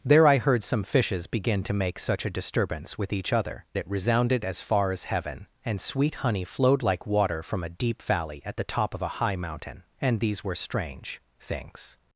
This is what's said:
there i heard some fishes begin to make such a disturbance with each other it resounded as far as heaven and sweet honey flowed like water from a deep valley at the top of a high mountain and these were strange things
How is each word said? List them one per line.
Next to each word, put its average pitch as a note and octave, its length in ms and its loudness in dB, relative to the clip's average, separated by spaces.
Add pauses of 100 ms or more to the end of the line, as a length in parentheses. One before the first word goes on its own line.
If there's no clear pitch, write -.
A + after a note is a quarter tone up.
there D3+ 220 8
i C#3+ 140 8
heard B2 240 2
some A2 200 0
fishes G2+ 440 2
begin G#2 340 0
to G2+ 120 -2
make G2 260 0
such - 260 0
a G#2 60 -2
disturbance F2+ 680 -2
with G2+ 160 -2
each F#2+ 180 -2
other - 340 -2 (120)
it F2+ 120 -4
resounded A#2 540 2
as F#2 180 -2
far G2+ 300 2
as F#2 140 -4
heaven E2+ 420 -4 (180)
and G#2+ 160 -2
sweet C#3+ 340 0
honey G#2 280 0
flowed C3 400 2
like F#2+ 240 0
water F#2+ 340 2
from F#2 220 -4
a E2 60 -6
deep A2+ 300 -2
valley D#2+ 460 -2
at G#2 120 -6
the - 60 -4
top - 300 -2
of F2 80 -6
a F2 160 -4
high G#2 180 0
mountain E2 460 -8 (180)
and A#2+ 200 2
these G#2+ 240 0
were F#2 120 -2
strange - 640 -6 (200)
things - 580 -8 (180)